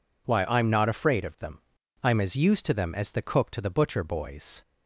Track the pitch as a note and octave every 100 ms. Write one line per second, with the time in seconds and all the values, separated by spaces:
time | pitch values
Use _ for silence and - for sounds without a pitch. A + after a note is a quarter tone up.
0 | _ _ - A2 F#2 A#2+ A2+ G#2+ G#2+ A2
1 | D#3 A#2 E2+ - D#2 - _ _ _ _
2 | B2+ A2+ G2 C3 F3 G#3 - G#2 F2 F#2+
3 | G#2 A#2+ - D3 - - G2 F#2 D3 G#2+
4 | E2 E2 D2+ D2 - - _ _